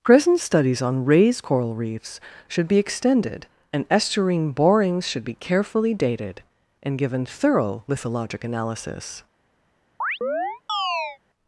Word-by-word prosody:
Present 295 +9 +7
studies 135 - +2
on 130 0 -1
raised 190 - +5
coral 125 -5 -1
reefs 110 -1 -8 0.3
should 175 -2 -1
be 200 +2 +4
extended, 245 +3 0 0.3
and 145 -2 -3
estuarine 185 -6 +2
borings 180 +4 +3
should 130 - -4
be 115 +1 -8
carefully 205 - 0
dated 115 - -3 0.4
and 140 -1 -4
given 130 -2 -2
thorough 125 - 0
lithologic 120 -6 -5
analysis. 115 -1 -7
145 Hz, 110 wpm, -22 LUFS, 120-200 Hz, 0.4 s, Present